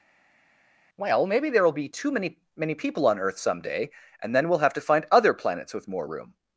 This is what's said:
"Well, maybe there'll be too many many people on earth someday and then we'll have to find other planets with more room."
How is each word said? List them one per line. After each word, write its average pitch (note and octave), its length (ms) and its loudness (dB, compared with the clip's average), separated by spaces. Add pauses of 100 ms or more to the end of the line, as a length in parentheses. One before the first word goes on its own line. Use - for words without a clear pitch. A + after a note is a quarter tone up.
(960)
"Well, E3 280 2
maybe C4 240 0
there'll F#3+ 220 4
be C#3+ 160 -6
too - 260 -6
many G3 280 -4 (160)
many D#3 180 -4
people C4+ 320 -2
on G#2 140 4
earth F#2+ 180 -2
someday F2 520 -4 (320)
and A2+ 140 -4
then D#3 140 2
we'll F3 80 2
have D3 160 2
to C#3+ 80 -6
find D#3 300 0
other G#3 220 6
planets F2 400 -6
with G2+ 140 -10
more F2+ 180 -6
room." C2 280 -12 (220)